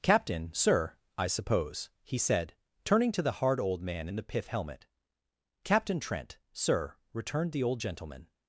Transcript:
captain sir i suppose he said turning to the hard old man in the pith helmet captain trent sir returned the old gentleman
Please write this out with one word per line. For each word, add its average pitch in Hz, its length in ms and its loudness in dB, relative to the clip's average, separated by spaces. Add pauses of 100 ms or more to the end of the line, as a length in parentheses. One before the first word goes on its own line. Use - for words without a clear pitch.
captain 85 480 2
sir - 460 2 (180)
i 95 120 -2
suppose - 640 -2 (120)
he - 140 -4
said 92 380 0 (280)
turning 226 280 4
to 190 100 -2
the 139 120 0
hard 131 260 2
old 92 240 0
man 85 260 -4
in 95 60 -6
the 104 80 -4
pith - 240 -4
helmet 76 400 -6 (760)
captain 190 360 2
trent - 400 -6 (140)
sir 85 420 0 (180)
returned 151 380 -2
the 143 120 -2
old 123 160 0
gentleman 85 500 -8 (200)